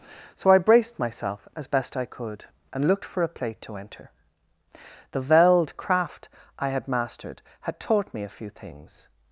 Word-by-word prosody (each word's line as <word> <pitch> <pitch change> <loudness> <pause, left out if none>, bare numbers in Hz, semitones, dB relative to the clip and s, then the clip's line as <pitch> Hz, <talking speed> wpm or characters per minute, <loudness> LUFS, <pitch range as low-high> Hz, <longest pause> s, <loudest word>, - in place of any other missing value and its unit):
So 190 - +1
I 190 - +11
braced 230 +5 +5
myself 110 -4 -4
as 150 -4 -8
best 135 -1 0
I 130 -1 -2
could 115 -3 -10 0.3
and 135 +2 -1
looked 195 +4 +2
for 180 - -3
a 170 - +1
plate 115 -8 -7
to 105 - -9
enter. 100 +2 -14 1.0
The 135 - -2
veld 165 +4 +5
craft 180 -2 -2 0.3
I 140 - -2
had 135 0 -4
mastered 120 -2 -4 0.2
had - - -7
taught 210 - 0
me 105 -2 -5
a - - -7
few 105 +1 -12
things. 75 -6 -12
135 Hz, 175 wpm, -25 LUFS, 115-180 Hz, 1.0 s, I